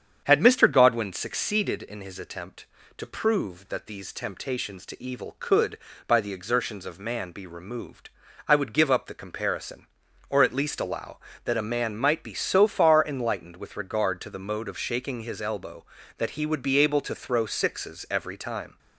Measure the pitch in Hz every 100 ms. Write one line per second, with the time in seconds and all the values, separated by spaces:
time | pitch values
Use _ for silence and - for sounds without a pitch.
0 | _ _ - 143 208 247 160 135 127 117
1 | 104 - - - - 214 156 101 - 107
2 | 95 95 90 92 90 - - _ - -
3 | 131 - 147 190 104 87 95 98 - 101
4 | 95 - 117 92 139 127 - 95 - -
5 | 127 120 92 - - 185 101 101 - -
6 | - 117 101 95 95 120 - 104 90 85
7 | 107 120 90 101 92 85 92 120 85 -
8 | - _ - - - 147 131 113 147 127
9 | - - 95 - 104 85 - - _ _
10 | _ _ _ 139 123 131 147 - 92 82
11 | 82 - - - - 113 107 120 117 107
12 | 139 156 117 - - 185 208 - 165 156
13 | 151 139 117 101 85 85 95 - 98 107
14 | 101 92 107 98 98 107 107 92 - 123
15 | 127 123 113 104 107 104 87 82 _ -
16 | - - 117 - 151 151 135 135 147 147
17 | - 110 - 120 110 - 185 - - 82
18 | - 98 92 98 - 113 82 - _